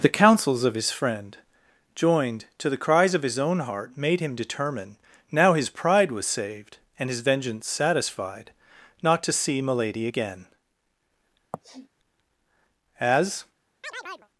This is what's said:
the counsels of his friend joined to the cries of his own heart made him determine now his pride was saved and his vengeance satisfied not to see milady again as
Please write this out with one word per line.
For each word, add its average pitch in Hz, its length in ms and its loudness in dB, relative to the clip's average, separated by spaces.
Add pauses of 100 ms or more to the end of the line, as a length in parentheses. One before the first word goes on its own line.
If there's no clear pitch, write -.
the 143 80 6
counsels 202 540 4
of 123 100 2
his 110 160 -4
friend 107 480 -6 (560)
joined 139 520 0 (120)
to 147 140 -2
the 135 120 -4
cries 175 300 4
of 170 80 0
his 123 160 -4
own 165 220 0
heart 110 360 -8
made 151 240 0
him 151 140 -4
determine 117 640 -8 (340)
now 175 220 6
his 143 160 0
pride 185 420 2
was 104 140 -6
saved 104 540 -8 (180)
and 131 100 -4
his 127 120 -6
vengeance 123 480 -2
satisfied 113 840 -4 (540)
not 165 180 2
to - 100 -2
see 135 300 -2
milady 113 460 -2
again 101 400 -6 (2500)
as 135 440 2 (960)